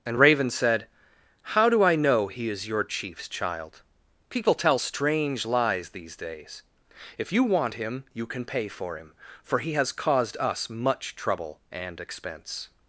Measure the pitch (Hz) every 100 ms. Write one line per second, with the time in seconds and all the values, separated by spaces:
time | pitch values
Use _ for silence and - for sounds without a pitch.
0 | - 120 143 147 131 - 120 113 - _
1 | _ _ _ _ - 214 233 233 190 160
2 | 147 120 98 123 113 101 107 107 101 -
3 | 98 82 - - 95 82 80 - _ _
4 | _ _ _ 247 220 165 165 131 - -
5 | 143 156 147 127 113 123 117 95 87 95
6 | 82 - 85 80 76 - _ _ _ -
7 | - - - 202 254 185 123 - 110 131
8 | - 113 117 127 123 131 104 - 90 80
9 | 80 _ - - - 127 135 147 131 -
10 | - 135 113 - 127 98 - 113 127 127
11 | - - - 90 80 76 _ 90 90 82
12 | 87 - 90 80 - - - _